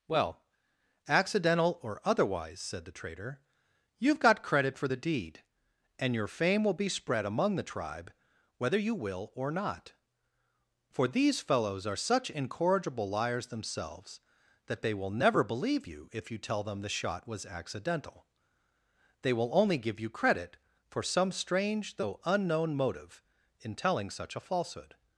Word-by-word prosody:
"Well, - - +1 0.6
accidental 170 -4 +4
or 105 -3 -8
otherwise," - - +1
said - - -7
the - - -14
trader, 125 - -10 0.6
"you've 290 +5 +4
got 225 -4 +7
credit 140 -3 +3
for 140 - -1
the 130 -2 -1
deed, 125 - -3 0.5
and 130 -2 +1
your 105 -3 -2
fame 190 +6 +3
will 205 -2 +4
be 195 +1 -1
spread 115 - 0
among 185 - +1
the - - -2
tribe - - -9 0.4
whether 125 +12 +2
you 225 +2 0
will 100 - -6
or 135 +2 -3
not; 190 +5 -4 1.0
for - - +1
these 275 +1 +3
fellows 105 -5 +1
are 100 -2 -3
such 255 +2 +2
incorrigible 155 - 0
liars 120 +3 -1
themselves 110 -4 -8 0.5
that - - -5
they 110 - +1
will 95 -1 -5
never 210 - +5
believe 275 +4 -1
you - - -14
if 110 +1 -8
you 115 - -6
tell 105 -1 -3
them 100 -1 -6
the 105 +1 -7
shot 105 - -3
was - - -7
accidental. 170 -4 -6 1.0
They 130 - +2
will 120 +2 0
only 190 -1 +6
give 115 -4 -4
you 110 0 -5
credit 85 -5 +2 0.3
for - - -4
some 185 +1 +2
strange 195 +3 -1
though 195 - -4
unknown 165 -4 +2
motive 135 -1 -3 0.4
in 105 - -9
telling 170 - 0
such - - -8
a - - -8
falsehood." - - -4
145 Hz, 155 wpm, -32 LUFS, -, 1.0 s, got